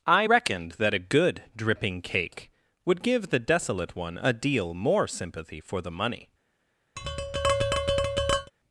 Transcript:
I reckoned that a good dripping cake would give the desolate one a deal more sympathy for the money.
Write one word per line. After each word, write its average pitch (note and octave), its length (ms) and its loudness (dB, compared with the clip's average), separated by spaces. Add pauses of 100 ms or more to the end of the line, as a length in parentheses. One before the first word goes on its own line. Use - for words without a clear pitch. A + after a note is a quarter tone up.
I F#3 180 6
reckoned A2+ 520 2
that G#2 200 2
a G2+ 60 0
good C#3+ 460 2 (100)
dripping G#2+ 480 -2
cake - 480 -4 (340)
would F3+ 160 2
give A#3+ 300 0
the C3+ 80 2
desolate A2+ 560 -2
one E2+ 260 -6
a C3 100 2
deal A2+ 440 0
more C#3 320 0
sympathy E2 520 -10
for F2+ 220 -4
the E2+ 100 -8
money. G2+ 380 -4 (2500)